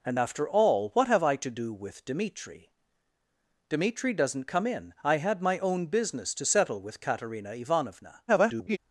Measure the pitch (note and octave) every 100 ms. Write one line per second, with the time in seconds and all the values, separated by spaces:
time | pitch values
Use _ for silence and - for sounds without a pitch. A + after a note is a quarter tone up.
0 | - B2 A#2+ - D3 G3+ G#3+ G#2+ G#2 A#3
1 | B3+ G#3+ D#3 C#3 C3+ A#2 A#2 G2+ G2 -
2 | - C#3+ G#3+ - - E2 - _ _ _
3 | _ _ _ _ _ _ _ D3+ G3+ A#3
4 | C4 F3+ C3+ C#3 C3 F3+ A3+ G3+ F2 -
5 | D3 D#3 F3+ G3+ F#3 F#3 F#3+ F3+ E3 G#3
6 | A3 B2+ F#2+ - C3+ G#3 F3 G#2+ G2 -
7 | - A2+ A#2 A2 G2+ A#2 A#2+ E3 B2 -
8 | F2 - - G3 A3 A2+ F3+ G#3+ _